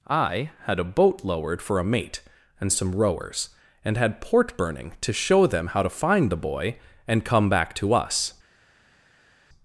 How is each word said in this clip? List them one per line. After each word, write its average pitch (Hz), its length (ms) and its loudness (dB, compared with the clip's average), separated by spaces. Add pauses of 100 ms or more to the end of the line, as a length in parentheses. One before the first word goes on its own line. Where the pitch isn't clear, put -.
I 131 420 -2 (140)
had 95 160 0
a 87 40 0
boat 160 400 2
lowered 85 380 -2
for 98 180 0
a 87 40 0
mate 104 380 -2 (380)
and 98 140 -2
some 92 200 -2
rowers, - 560 -2 (340)
and 107 140 -2
had 113 240 0
port 233 360 2
burning 80 440 -4
to 113 120 -2
show 190 340 4
them 85 200 0
how 98 160 0
to 92 60 0
find 165 420 2
the 87 60 0
boy 78 400 -4 (300)
and 113 180 0
come 107 240 4
back 90 260 0
to 101 180 0
us. - 400 -2 (1300)